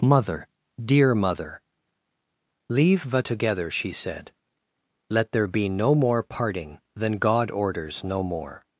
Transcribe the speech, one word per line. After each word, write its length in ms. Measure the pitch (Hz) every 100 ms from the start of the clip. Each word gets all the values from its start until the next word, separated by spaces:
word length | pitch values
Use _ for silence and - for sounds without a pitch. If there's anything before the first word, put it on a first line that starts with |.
Mother, 440 | 127 139 101 80 - _ _ -
dear 300 | 117 143 135
mother, 480 | 113 95 85 76 - _ _ _ _ _ _ _ _ _ _ -
leave 360 | 120 165 190
va 200 | 135 127
together 520 | - 110 113 95 82
she 220 | - 95
said; 380 | 87 92 78 78 _ _ _ _ _ _ _ _
"let 240 | 110 113
there 140 | 117 101
be 240 | 104 101
no 240 | 95 113
more 280 | 151 127 117
parting 580 | - - 117 92 76 76 _
than 220 | 104 110 104
God 340 | 107 113 117
orders, 540 | 101 101 87 78 -
no 180 | 95 95
more." 440 | 92 82 73 71 _